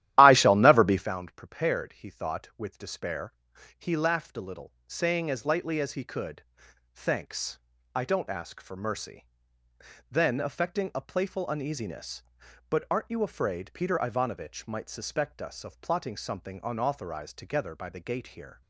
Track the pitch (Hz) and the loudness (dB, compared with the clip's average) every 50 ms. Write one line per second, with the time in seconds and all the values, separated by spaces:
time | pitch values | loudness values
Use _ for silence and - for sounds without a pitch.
0 | _ _ _ - 139 139 135 - - 107 101 101 107 107 104 113 104 90 98 90 | _ _ _ 12 12 12 12 10 8 6 6 10 10 10 10 10 8 6 4 2
1 | - 107 95 92 90 90 _ - - - - - 160 165 127 87 73 - - - | 0 -6 -6 -6 -8 -12 _ -20 -20 -20 -8 -4 -2 -2 -2 -2 -4 -8 -14 -16
2 | - 101 - _ 95 80 80 95 - - _ - 107 98 _ _ - - - - | -16 -16 -12 _ -6 -6 -6 -6 -10 -14 _ -10 -10 -10 _ _ -14 -14 -10 -8
3 | - 90 82 71 85 110 _ _ _ _ _ - - - - _ - 175 170 151 | -6 -6 -6 -6 -8 -10 _ _ _ _ _ -20 -20 -20 -20 _ -4 -2 0 2
4 | 156 165 170 165 - - _ 117 95 95 90 76 69 - _ _ _ _ - - | 2 2 0 0 -4 -8 _ -8 -8 -8 -10 -10 -12 -18 _ _ _ _ -4 -2
5 | 175 170 175 170 165 156 135 113 - 147 156 170 - 160 160 151 143 135 - 143 | 0 0 0 0 0 -2 -2 -2 0 0 -2 0 -2 -4 -2 -2 -4 -4 -6 -10
6 | 123 - - 135 101 82 76 - - _ _ _ - - _ _ _ _ _ - | -10 -6 -6 -6 -6 -6 -10 -14 -20 _ _ _ -20 -20 _ _ _ _ _ -6
7 | - 175 143 107 73 _ - - - - - _ _ _ _ _ _ _ _ 131 | -2 -2 -2 -2 -4 _ -10 -10 -10 -10 -12 _ _ _ _ _ _ _ _ -6
8 | 123 - 190 190 190 - 98 87 82 - - - - - 95 92 101 110 101 - | -2 0 -2 -2 -2 -4 -6 -8 -8 -10 -16 -20 -14 -14 -10 -4 -4 -4 -4 -4
9 | - - 50 - _ _ _ _ _ _ _ _ _ _ _ _ - - - - | -8 -14 -16 -20 _ _ _ _ _ _ _ _ _ _ _ _ -20 -20 -20 -20
10 | _ _ 117 156 165 143 120 135 - 131 - - 175 175 _ 202 196 185 - - | _ _ 0 2 2 2 0 0 -4 -4 -2 -4 -4 -2 _ -4 -4 -4 -6 -8
11 | - - - 185 190 190 - 190 180 - 151 151 139 147 156 127 113 92 80 - | -10 -4 -2 -2 -2 -2 -4 -6 -4 -4 -4 -4 -4 -6 -6 -6 -6 -8 -8 -10
12 | - - - - _ _ _ _ - - - - _ _ 160 156 - _ 170 214 | -12 -12 -14 -14 _ _ _ _ -20 -20 -20 -20 _ _ -2 -2 0 _ -4 -4
13 | - - 233 226 214 - - - 135 104 90 87 95 - _ - 175 175 185 160 | -2 -4 -4 -4 -4 -4 -2 -4 -2 -2 -2 -4 -8 -12 _ -6 -4 -2 0 0
14 | - 123 104 123 127 120 98 - 82 - - - - - 110 110 - - - - | -2 0 0 0 0 0 -2 -8 -10 -12 -12 -14 -10 -8 -8 -8 -8 -10 -12 -10
15 | 107 - - 151 147 - - - 87 - - - - - - _ - - 165 175 | -10 -6 -4 -4 -4 -4 -6 -12 -10 -10 -10 -12 -14 -16 -16 _ -4 -4 -4 -2
16 | - 127 104 - - - 110 95 - 98 95 95 - 117 120 110 120 139 139 - | -4 -8 -10 -8 -8 -8 -8 -8 -8 -12 -12 -8 -8 -6 -4 -2 -2 -2 -2 -4
17 | 101 87 80 76 76 - - - 92 - - 147 113 87 80 - 92 87 80 92 | -8 -10 -8 -10 -10 -12 -14 -18 -12 -4 -4 -4 -4 -4 -10 -10 -12 -12 -12 -12
18 | - - 120 127 - - - 90 73 65 - - _ | -6 -6 -6 -6 -6 -12 -16 -16 -18 -18 -20 -20 _